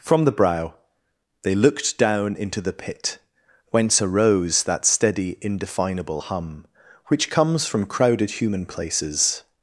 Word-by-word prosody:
From 160 -1 +3
the 135 - +5
brow 80 -6 0 0.7
they 95 - 0
looked 135 +9 +2
down 105 -1 +1
into 100 -2 -6
the - - -5
Pit, - - -6 0.5
whence 115 0 +4
arose 95 -4 +3
that - - -3
steady, 100 -5 +2
indefinable 95 -5 -5
hum 80 -3 -9 0.4
which 150 - +1
comes 160 -1 +2
from 105 -2 -2
crowded 115 -2 +1
human 100 -5 -3
places. 75 -2 0
100 Hz, 130 wpm, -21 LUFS, 90-115 Hz, 0.7 s, the